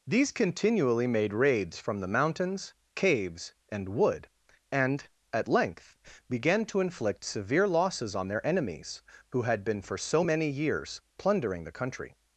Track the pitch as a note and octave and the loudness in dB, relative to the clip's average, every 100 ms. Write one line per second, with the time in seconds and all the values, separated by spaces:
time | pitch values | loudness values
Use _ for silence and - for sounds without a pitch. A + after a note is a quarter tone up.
0 | - G#3+ C#4 - G3 E3+ G#3 A3+ C3 A#2 | 2 2 2 2 -2 2 2 4 4 4
1 | B2 A2+ G#2+ G#2 C#3 A#2 F2 - - G#2 | 4 2 2 4 4 4 0 -6 -4 -4
2 | F#2 A2+ D3+ D#3+ F#3 F#3+ - _ _ - | 0 2 0 0 -4 -4 -10 _ _ 0
3 | F#3+ C3 F#2 E2+ - _ _ G#2 F#2+ A2 | 2 2 0 -8 -14 _ _ -6 -4 2
4 | F#3+ D#2 - _ _ _ _ C#3 C3 C#3 | 2 2 -8 _ _ _ _ 0 0 0
5 | - _ _ A2+ G#2 G3+ C#3+ E2 - _ | -6 _ _ -2 2 2 2 -6 -20 _
6 | - - _ B2 C#3 G#3 A3 G3 F#3 - | -20 -20 _ 0 2 2 0 0 -2 0
7 | G#2+ - - A2+ G2 D3+ G#3 E3 F#3 - | -2 -2 -6 -8 0 2 4 2 2 -2
8 | A2+ G2 F#2+ G#2+ C#3+ F#3 A#2 D2+ - - | -4 -4 -2 -2 0 0 -2 -6 -12 -16
9 | _ - _ C3 A#2 A2 G2+ G#2 - G2 | _ -20 _ -2 0 0 0 -4 -4 -6
10 | - D#3 F3 D#3+ D#3 C#3 D3+ F2+ C#2+ - | 0 2 2 0 0 -2 -2 -2 -4 -14
11 | _ - F#3 G3+ A2+ F2 D#2 - B2+ - | _ -2 0 2 0 -4 -8 -6 -6 -6
12 | C3 _ _ | -14 _ _